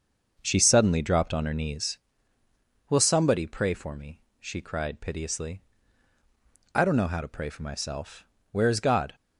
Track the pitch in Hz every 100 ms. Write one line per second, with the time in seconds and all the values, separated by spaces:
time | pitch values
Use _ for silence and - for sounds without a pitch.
0 | _ _ _ _ - 98 - 120 107 82
1 | 76 85 80 80 78 78 78 73 - -
2 | _ _ _ _ _ _ _ _ _ 143
3 | - 160 156 98 80 - 101 85 82 73
4 | 71 80 _ _ - 90 - 80 76 71
5 | - 78 78 - 80 95 _ _ _ _
6 | _ _ _ _ _ _ _ - 180 135
7 | 87 87 73 - 76 - 73 71 - 69
8 | 76 - _ _ _ 101 117 110 139 117
9 | 67 - _